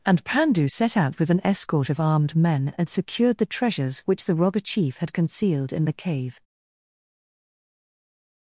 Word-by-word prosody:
And 185 -4 +2
Pandu 265 - +2
set 230 - +2
out 155 -10 0
with 165 0 0
an 175 +2 +3
escort 165 -8 +1
of 150 - -2
armed 155 -1 +1
men 155 -4 +1
and 170 -1 -1
secured 235 +8 0
the 220 - +1
treasures 150 - -2
which 190 0 0
the 185 - +1
robber 190 +5 +1
chief 165 - -1
had 170 - -6
concealed 165 -5 0
in 160 - -1
the 155 - -1
cave. 135 -8 -7
170 Hz, 160 wpm, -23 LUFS, 150-195 Hz, -, an